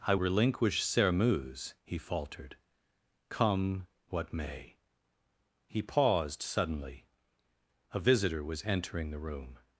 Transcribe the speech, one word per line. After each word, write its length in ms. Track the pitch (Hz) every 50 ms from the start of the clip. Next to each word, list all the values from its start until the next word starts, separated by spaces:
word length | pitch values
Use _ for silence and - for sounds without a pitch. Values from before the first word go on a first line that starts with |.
| -
"I 80 | - 101
relinquish 640 | 95 92 90 92 101 113 131 - - 120 107 90 - -
Sairmeuse," 920 | - - 120 104 92 90 90 107 123 101 73 65 65 65 - - - - _ _
he 160 | - 90 82
faltered, 560 | - - 92 80 73 - - - - 67 - _ _ _ _ _ _ _ _ _ _ _ _ _ _ _
"come 560 | - - 120 107 98 95 95 95 95 92 90 _ _ _ _
what 260 | _ - 85 82 - -
may" 440 | 80 73 69 65 64 60 60 _ _ _ _ _ _ _ _ _ _ _ _ _ _ _ _ _ _ _
He 140 | _ - 110
paused 600 | 101 - - 147 143 123 101 85 78 76 78 -
suddenly; 640 | - - - 107 92 80 80 73 69 65 67 69 _ _ _ _ _ _ _ _ _ _ _ _ _ _ _ _ _ _
a 80 | - 101
visitor 440 | 85 120 131 107 98 90 80 78 73
was 200 | 76 80 78 -
entering 460 | 107 98 92 85 - - 85 80 76
the 80 | 76 73
room. 400 | 78 78 76 69 67 64 64 - _ _ _